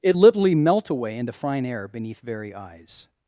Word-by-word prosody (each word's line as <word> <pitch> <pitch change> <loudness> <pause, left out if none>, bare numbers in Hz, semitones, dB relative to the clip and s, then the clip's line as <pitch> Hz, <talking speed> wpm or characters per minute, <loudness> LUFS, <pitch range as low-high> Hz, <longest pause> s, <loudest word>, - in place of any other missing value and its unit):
It 185 -1 +2
literally 200 -2 +5
melt 170 +8 +1
away 120 -7 -6
into 120 -1 -7
fine 140 -2 -5
air 115 -6 -9
beneath 110 +1 -12
very 110 -4 -11
eyes. 85 -5 -18
120 Hz, 185 wpm, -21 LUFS, 110-170 Hz, -, literally